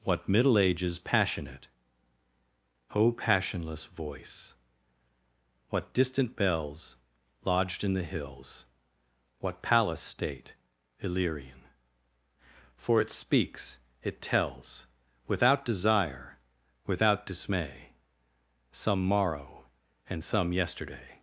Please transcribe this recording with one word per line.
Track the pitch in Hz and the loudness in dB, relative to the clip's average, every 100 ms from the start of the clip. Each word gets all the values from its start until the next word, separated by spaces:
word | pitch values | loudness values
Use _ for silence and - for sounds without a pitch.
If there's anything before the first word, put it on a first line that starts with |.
What | - 85 - | 0 -2 2
Middle | 101 131 107 | 4 6 6
Ages | 95 85 90 85 | 4 2 -2 -2
passionate, | - 113 101 - 71 67 - _ _ _ _ _ _ _ _ _ _ _ _ | 0 2 2 -2 -8 -10 -18 _ _ _ _ _ _ _ _ _ _ _ _
O | 104 117 | 4 4
passionless | 117 - 98 - 92 82 80 | 4 2 2 2 -4 -4 -6
voice! | - - 78 73 - - - - _ _ _ _ _ _ _ _ _ _ _ | -10 -8 -8 -8 -14 -16 -16 -20 _ _ _ _ _ _ _ _ _ _ _
What | 95 - | -4 -2
distant | - 131 - 127 | 0 2 2 -2
bells | - 98 82 73 78 - - _ _ _ _ | 0 2 2 -2 -8 -16 -20 _ _ _ _
Lodged | 95 90 95 - | 0 2 0 -2
in | 101 | 0
the | 95 | 0
hills, | 82 85 71 67 67 - - _ _ _ _ _ _ _ | -2 -6 -6 -10 -12 -14 -16 _ _ _ _ _ _ _
what | 95 87 | -6 -6
palace | - 120 98 82 | 2 4 4 -2
state | - - 80 69 - - _ _ _ _ | -6 -4 -4 -4 -14 -20 _ _ _ _
Illyrian! | 98 92 87 76 67 - - _ _ _ _ _ _ _ - - - | -2 0 0 -2 -10 -18 -20 _ _ _ _ _ _ _ -20 -20 -20
For | _ - 117 | _ 2 2
it | 110 | 2
speaks, | - - 135 90 - - - _ _ | -6 0 2 2 -6 -14 -16 _ _
it | 107 - | -8 -6
tells, | - 117 80 65 - - - _ _ _ - | 0 0 0 -6 -14 -16 -18 _ _ _ -4
Without | 95 123 139 | 2 4 4
desire, | - 98 104 107 82 65 - - _ _ _ _ - | 0 0 4 4 2 -4 -16 -20 _ _ _ _ -4
without | 90 110 101 - | 2 2 2 -2
dismay, | 90 - 95 78 - - _ _ _ _ _ _ _ _ | -8 -2 -2 -2 -10 -20 _ _ _ _ _ _ _ _
Some | - - 95 | -4 0 2
morrow | 92 101 95 73 69 57 - _ _ _ - | 2 2 2 -2 -10 -18 -20 _ _ _ -8
and | 85 | -6
some | - 107 87 | -2 0 0
yesterday. | 90 87 - 78 69 - - | 0 -2 -4 -10 -12 -18 -20